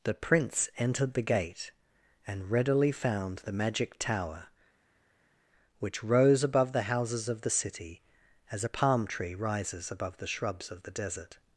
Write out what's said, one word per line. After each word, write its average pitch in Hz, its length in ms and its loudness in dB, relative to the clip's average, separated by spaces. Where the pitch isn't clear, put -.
The 107 120 0
prince - 520 0
entered 127 360 0
the 123 80 0
gate 98 500 -2
and 98 260 -8
readily 139 420 4
found 98 460 -2
the 101 200 -6
magic 110 400 -2
tower, 85 480 -4
which - 240 -4
rose 127 400 6
above 131 300 4
the 113 160 0
houses 117 400 0
of 110 140 -4
the 120 80 0
city - 520 -4
as 104 140 -4
a 113 100 -4
palm 127 360 2
tree 87 260 -6
rises 101 560 -4
above 95 280 -6
the - 100 -8
shrubs 98 420 -4
of 90 140 -14
the 101 80 -12
desert. 90 460 -8